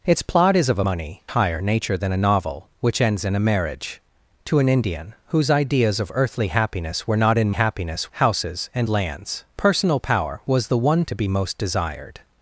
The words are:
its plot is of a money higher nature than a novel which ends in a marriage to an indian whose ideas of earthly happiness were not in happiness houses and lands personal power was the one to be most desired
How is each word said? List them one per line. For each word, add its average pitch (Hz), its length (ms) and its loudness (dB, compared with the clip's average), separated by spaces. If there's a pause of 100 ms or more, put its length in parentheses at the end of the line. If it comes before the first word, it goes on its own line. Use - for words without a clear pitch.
its 170 200 2
plot 185 320 2
is 160 120 4
of 104 120 0
a 98 60 0
money 85 480 -4
higher 90 320 0
nature 104 360 0
than 95 140 -2
a 92 60 0
novel 95 500 0 (140)
which 120 200 0
ends 107 240 0
in 98 120 0
a 101 40 0
marriage 92 640 -2 (440)
to 151 120 2
an 131 100 4
indian 104 460 0 (120)
whose 151 220 0
ideas 127 520 2
of 95 140 -4
earthly 120 340 0
happiness 82 580 -2
were 107 100 2
not 110 220 4
in 107 140 2
happiness 90 580 -4
houses 90 640 -2
and 120 140 0
lands 95 560 -4 (120)
personal 180 420 2
power 92 460 -2
was 131 220 0
the 127 100 0
one 151 280 2
to - 100 -8
be 101 120 -2
most 95 300 -2
desired 78 640 -4 (220)